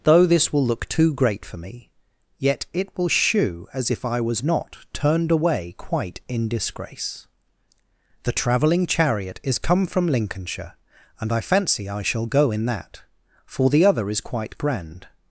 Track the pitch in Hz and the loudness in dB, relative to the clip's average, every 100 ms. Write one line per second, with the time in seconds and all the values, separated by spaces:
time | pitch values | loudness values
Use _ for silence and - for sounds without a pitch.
0 | 156 170 180 170 - 147 127 117 - - | 6 6 6 4 2 2 2 0 -2 2
1 | 165 139 123 101 - 90 87 120 - _ | 2 4 0 0 -10 -12 -10 -14 -18 _
2 | _ _ _ _ 131 - - 175 196 - | _ _ _ _ -2 -2 -6 -6 -6 -4
3 | 175 - - 214 120 85 92 131 123 120 | -2 0 0 2 0 -2 -8 -6 -4 -2
4 | 120 120 117 117 139 160 - - - - | -2 -2 -2 -2 0 -2 -4 -18 -14 0
5 | 147 165 165 165 165 123 87 - - 160 | 2 2 2 2 2 0 -4 -12 -4 -2
6 | 95 - - 120 113 113 - - 92 - | -4 -10 -6 -2 -2 -2 -4 -8 -12 -10
7 | - - - _ _ _ _ _ _ _ | -10 -10 -20 _ _ _ _ _ _ _
8 | _ _ - - 123 123 156 175 175 - | _ _ -4 -2 0 2 2 2 0 2
9 | 156 107 95 - 139 - - 185 190 190 | 2 0 -4 -6 -4 0 2 2 2 0
10 | 175 127 104 98 90 - 87 - _ _ | 0 0 -2 -6 -8 -10 -12 -14 _ _
11 | _ _ 107 113 - 190 185 - 98 101 | _ _ -2 -2 2 0 2 -4 -4 -4
12 | - 117 113 135 139 107 117 107 - - | -2 -2 0 2 2 2 -2 -4 -8 -20
13 | _ _ _ _ _ - 131 147 196 143 | _ _ _ _ _ 0 4 6 4 2
14 | 101 107 - 120 110 - 147 113 82 82 | -2 -4 -4 -6 -6 -4 -2 -2 -6 -14
15 | - _ _ | -18 _ _